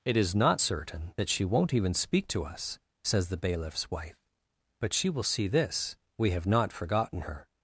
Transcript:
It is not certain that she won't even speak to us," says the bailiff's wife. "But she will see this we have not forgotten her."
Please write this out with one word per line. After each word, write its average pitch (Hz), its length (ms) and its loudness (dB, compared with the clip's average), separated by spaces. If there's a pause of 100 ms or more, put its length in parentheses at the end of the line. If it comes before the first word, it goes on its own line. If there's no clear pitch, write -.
It 120 140 2
is 92 160 4
not 123 280 4
certain 82 580 -4
that 101 140 -2
she - 140 0
won't 131 280 2
even 95 220 2
speak - 340 0
to 85 160 -4
us," - 340 -10 (240)
says 92 260 0
the 90 100 -4
bailiff's 82 520 -4
wife. 78 260 -8 (640)
"But 110 120 -2
she - 160 0
will 143 140 -2
see - 260 0
this - 480 0 (220)
we 107 140 4
have 87 140 0
not 107 260 4
forgotten - 500 -2
her." 76 260 -10 (140)